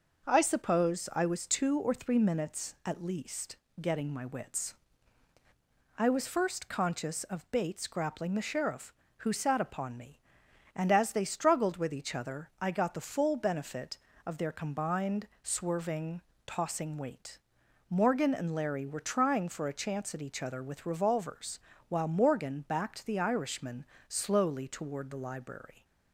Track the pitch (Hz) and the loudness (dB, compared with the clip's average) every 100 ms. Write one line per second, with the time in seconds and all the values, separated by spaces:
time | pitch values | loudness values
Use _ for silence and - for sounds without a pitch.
0 | _ _ - 262 311 311 - 175 170 175 | _ _ 4 6 6 0 4 4 4 2
1 | - - 170 170 - - 269 285 240 247 | -2 0 2 0 -2 2 2 2 2 -2
2 | - 240 208 160 151 - - - - 175 | 2 4 6 4 -2 -6 -10 -8 -6 -4
3 | 175 180 - - - - _ - 170 156 | -4 -4 -6 -8 -8 -12 _ -6 -2 0
4 | 147 135 127 139 - - - - _ _ | -2 -4 -6 -8 -6 -6 -6 -10 _ _
5 | _ _ _ _ _ _ _ _ _ - | _ _ _ _ _ _ _ _ _ 2
6 | 233 262 - 349 370 - - - 180 170 | 4 4 0 0 0 -2 -6 0 0 0
7 | 156 165 - 180 - 247 170 - - 180 | -4 -6 -6 -8 -2 0 0 -4 -6 -2
8 | 156 - 170 202 - 302 277 131 - _ | -2 -2 -2 -2 -2 0 -2 -4 -14 _
9 | _ _ 226 208 277 262 190 - 131 120 | _ _ -2 0 2 2 0 -4 -6 -8
10 | 123 - _ _ _ _ - - 185 202 | -14 -20 _ _ _ _ -12 -2 4 6
11 | 226 220 190 - 208 226 202 175 165 143 | 4 0 -2 2 4 6 2 0 -2 -2
12 | - 131 127 135 160 _ 190 180 175 160 | -6 -6 -6 -8 -12 _ -2 2 0 -2
13 | - - 302 285 208 165 - 127 131 - | -6 0 0 2 0 0 -4 -10 -10 -14
14 | _ - - 156 160 - 156 147 160 180 | _ -12 -10 -4 -4 -4 -6 -2 0 0
15 | 196 202 214 _ - - 175 170 170 156 | 0 -4 -6 _ -4 -2 0 -2 -2 -4
16 | 160 170 _ _ - - 160 - 156 151 | -4 -8 _ _ -8 -4 -4 -4 -6 -6
17 | 131 - - - _ _ _ _ _ 180 | -8 -10 -18 -20 _ _ _ _ _ 4
18 | 233 262 302 - 165 156 151 143 139 151 | 4 6 2 2 -2 0 0 -2 -4 -6
19 | - - 262 262 175 - 147 143 - 196 | -2 2 2 2 -2 -2 -4 -2 -4 -4
20 | 196 151 143 - 127 131 131 143 170 165 | -4 -8 -8 -6 -6 -6 -8 -6 -6 2
21 | 202 233 160 - - - - - _ 170 | 2 2 -2 -10 -12 -12 -16 -20 _ -2
22 | 160 165 262 269 139 139 143 156 202 - | 0 6 6 6 0 -6 -2 -2 -2 -6
23 | - 202 180 233 139 - 131 123 147 - | -4 0 0 0 -2 -6 -6 -10 -14 -20
24 | _ - - 202 180 135 131 - 147 139 | _ -4 4 4 4 0 -8 -8 -6 -6
25 | 135 135 127 131 123 - - - _ _ | -8 -8 -6 -8 -10 -14 -16 -20 _ _
26 | _ | _